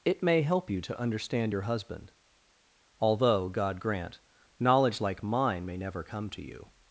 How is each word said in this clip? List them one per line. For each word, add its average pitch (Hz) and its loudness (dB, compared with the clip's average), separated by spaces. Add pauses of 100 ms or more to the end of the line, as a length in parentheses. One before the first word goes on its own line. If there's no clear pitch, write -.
It - 0
may 170 4
help 165 0
you 95 0
to - -8
understand 113 -2
your 98 -2
husband; 104 -6 (880)
although, 110 4
God 95 -2
grant, 92 -4 (360)
knowledge 127 4
like 98 -2
mine 107 0
may 90 -8
never 92 -6
come 104 -8
to 92 -10
you. - -14 (220)